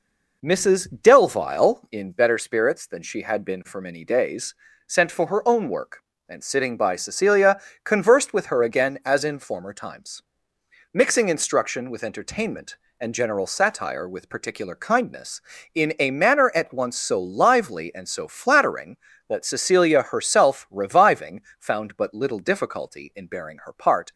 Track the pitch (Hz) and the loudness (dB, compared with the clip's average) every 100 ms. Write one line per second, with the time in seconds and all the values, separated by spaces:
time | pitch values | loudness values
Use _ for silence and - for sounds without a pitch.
0 | _ _ _ _ 143 185 202 185 - - | _ _ _ _ -2 0 2 2 0 4
1 | 208 269 170 110 69 71 165 160 _ 107 | 8 8 6 0 -4 2 2 2 _ -10
2 | 95 87 117 113 - 113 117 160 - 87 | -10 0 2 2 -2 0 0 -2 -10 -14
3 | 80 110 95 107 95 95 - 101 92 85 | -12 -12 -6 -6 -6 -10 -10 -12 -12 -14
4 | 80 123 85 92 - _ _ _ _ - | -2 0 0 -6 -12 _ _ _ _ 0
5 | 170 - 165 202 240 240 160 85 64 - | 0 -2 -2 0 0 0 -2 -6 -8 -18
6 | _ _ _ 82 - 139 131 113 101 92 | _ _ _ -16 -4 -4 -4 -2 -2 -2
7 | - - 196 202 196 196 - _ - 214 | -8 0 2 6 4 2 -8 _ -2 0
8 | 180 269 - 214 - 131 117 127 131 135 | 6 4 4 -4 -2 0 0 2 0 -2
9 | 135 143 147 143 - 98 92 101 101 67 | 0 0 0 -6 -10 -10 -10 -14 -14 -14
10 | - - _ _ _ _ _ _ _ 180 | -18 -20 _ _ _ _ _ _ _ 0
11 | 277 254 208 156 - 135 - 131 127 113 | 2 2 0 -2 0 0 0 -8 -8 -10
12 | 110 104 98 - 220 92 - - _ _ | -10 -10 -10 -6 -6 -8 -14 -20 _ _
13 | 117 117 117 101 92 - 202 - 76 135 | -8 -2 -2 -2 -4 0 -2 0 -8 -8
14 | - 92 _ - - - 95 - - 233 | -10 -12 _ -10 -10 -10 -12 -10 0 0
15 | - 64 62 - _ - - 160 156 156 | 0 -12 -16 -18 _ -20 -8 -2 -2 0
16 | 139 135 202 285 254 165 160 123 123 - | -2 2 2 4 2 2 -4 -4 -6 -4
17 | - 110 90 101 202 254 175 87 82 95 | -4 -2 -4 2 4 4 0 -10 -10 -12
18 | 92 - - - - 285 180 65 73 123 | -12 -10 -10 -6 2 2 2 -4 -14 -20
19 | _ _ _ 107 - 135 - 180 170 147 | _ _ _ -6 -4 -6 2 4 6 4
20 | 117 120 - 220 147 - - 98 101 147 | 2 -4 2 4 4 2 -12 -8 2 6
21 | 202 147 78 92 _ _ - 107 107 - | 6 4 -6 -18 _ _ -6 -6 -6 -4
22 | 101 107 135 110 87 95 117 92 65 73 | -4 -2 -6 -4 -4 -2 -4 -6 -10 -14
23 | 71 - 90 92 78 78 - - 175 104 | -18 -18 -12 -12 -12 -16 -20 -2 0 0
24 | 90 | -2